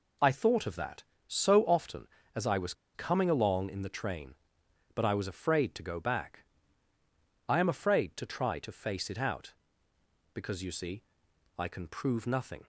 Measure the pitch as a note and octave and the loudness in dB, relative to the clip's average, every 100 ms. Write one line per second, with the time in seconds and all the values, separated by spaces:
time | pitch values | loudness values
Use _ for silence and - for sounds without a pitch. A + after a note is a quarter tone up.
0 | _ _ C#3+ C3+ A3+ A#3+ - F2 C#2+ - | _ _ 2 4 2 2 0 -4 -6 -8
1 | _ _ _ - - G3+ F#3+ E3+ - - | _ _ _ 0 6 6 6 0 0 -14
2 | - _ _ A#2 G#2+ G2 F2 - _ - | -14 _ _ -4 0 0 0 -8 _ -12
3 | - F#3 F3+ D3 G#2 F#2 G2 G2 G2 - | 0 2 4 4 4 2 -2 -6 -8 -6
4 | G#2 E2+ C2+ C2 _ _ _ _ _ - | -4 -4 -8 -18 _ _ _ _ _ 0
5 | G#2+ G2+ F#2+ - - D#3+ A#2+ - E2 E2+ | 2 2 -2 -4 2 4 2 -2 -8 -4
6 | A#2+ A#2 C#2+ - _ _ _ _ _ _ | -2 -2 -4 -18 _ _ _ _ _ _
7 | _ _ _ _ - C#3+ F3+ D3 G3+ G3 | _ _ _ _ 0 2 2 0 2 2
8 | F#2+ - A2+ - B2 D#2 - - A2+ F#2+ | 2 -8 -10 -2 -2 -2 -8 -8 -6 -4
9 | - G2+ C3 C#2+ - _ _ _ _ _ | -4 -4 -4 -4 -10 _ _ _ _ _
10 | _ _ _ - F#2+ F#2 F#2 - F2 G2+ | _ _ _ -10 -6 -6 -6 -6 -8 -8
11 | _ _ _ _ _ - F2 - F2 - | _ _ _ _ _ -6 -6 -6 -10 -4
12 | C3+ A#2 A#2+ C3 - - | -2 0 0 -2 -4 -14